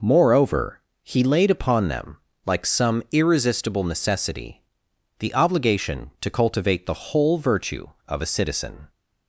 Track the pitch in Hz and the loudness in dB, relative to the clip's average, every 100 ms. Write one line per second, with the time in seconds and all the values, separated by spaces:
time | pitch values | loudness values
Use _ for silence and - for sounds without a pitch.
0 | 107 156 135 127 139 71 52 - _ _ | 4 4 6 4 4 0 -4 -10 _ _
1 | - 127 127 151 196 190 - 117 92 62 | -4 0 2 2 2 2 2 0 0 -4
2 | - 78 _ _ - 90 - - 120 113 | -8 -18 _ _ -2 -2 0 0 0 0
3 | - 151 160 160 120 113 - 98 90 80 | -2 0 2 2 2 0 -2 -2 -2 -2
4 | - 98 - 76 57 - _ _ _ _ | -2 -2 -4 -6 -12 -16 _ _ _ _
5 | _ _ 110 127 170 180 123 101 - 67 | _ _ -4 0 0 2 0 0 -2 -6
6 | 58 _ - - 117 - 98 92 - 80 | -10 _ -6 0 0 0 0 0 -2 -6
7 | - 151 147 170 139 101 - 55 50 _ | -2 0 2 0 0 -2 -2 -10 -12 _
8 | - 71 76 - 85 71 55 50 73 _ | -8 -4 -2 -2 -2 -2 -8 -12 -20 _
9 | _ _ | _ _